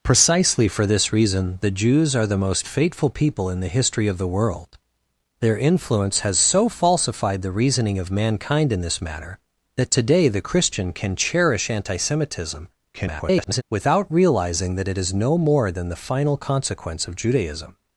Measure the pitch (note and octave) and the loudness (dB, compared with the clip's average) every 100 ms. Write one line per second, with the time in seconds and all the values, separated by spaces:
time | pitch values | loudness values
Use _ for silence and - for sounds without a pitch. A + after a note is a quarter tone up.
0 | - B2 - E3+ F3+ - G#2+ - G2+ G#2+ | 2 4 4 4 2 2 0 2 2 2
1 | - G#2+ A2 F#2+ F#2 F#2 G#2 F#2+ A2+ C#3+ | 2 2 2 2 -2 -2 -2 2 2 4
2 | D#3+ C3 G#2+ G2+ F#2+ F2+ - - E3+ - | 2 0 0 2 0 -2 -4 0 -2 0
3 | C3 - D3+ - F#2 F#2 F#2 A2+ B2+ - | -2 0 -2 0 -4 -2 -2 0 0 0
4 | G#2 F2+ F#2 F#2+ A2+ E2+ - _ _ _ | -2 0 -2 0 0 -2 -12 _ _ _
5 | _ _ _ _ A2+ G#2+ C3+ F3+ - A2 | _ _ _ _ 0 2 2 2 0 0
6 | G2 - G#2 F2+ - F#3+ A#3 - F3 F3 | 0 -2 0 2 2 2 0 0 2 2
7 | - - G#2 G2 F#2+ F#2+ C3 B2+ G#2+ G2 | 0 -2 -2 -2 -4 0 0 2 0 -2
8 | F2 G2 A2 G#2+ - D3 D3+ G2 E2+ - | -2 0 0 -2 -2 0 2 0 -2 -6
9 | E2+ D#2 F2 G2 _ _ _ - B2+ - | -6 -10 -12 -18 _ _ _ -4 0 2
10 | A#2 F3 D3+ G2+ - F3+ - - F#2 - | 4 4 4 0 0 0 0 -2 -4 -4
11 | G#2 F#2 - E3 F3 G#2 - A2 - F2+ | -4 -2 -2 2 2 0 -2 -4 -4 -4
12 | - D#3 D3 - D#2+ D#2 E2+ _ _ - | -2 -2 -2 -4 -8 -10 -14 _ _ -6
13 | F#2 D#2 - F#3 - - - G2+ C#3+ F3 | -6 -4 0 0 0 -6 -2 -2 2 0
14 | G3+ D#3+ F#3 A2+ F2 E2+ F#2 F#2 F#2 F#2+ | 2 4 4 4 0 -2 -2 -2 -2 -2
15 | F2+ G2 A#2 F3 D3+ D3 G#2 F2 F2 E2 | -2 0 0 2 4 2 2 -2 -6 -8
16 | - C3 D3 C#3+ - C3+ - - F2 E2 | -4 -2 0 -2 -2 -2 -2 -8 -8 -8
17 | - F#2 A2 B2+ E2 D#2+ - _ _ | -8 -2 0 0 0 -6 -14 _ _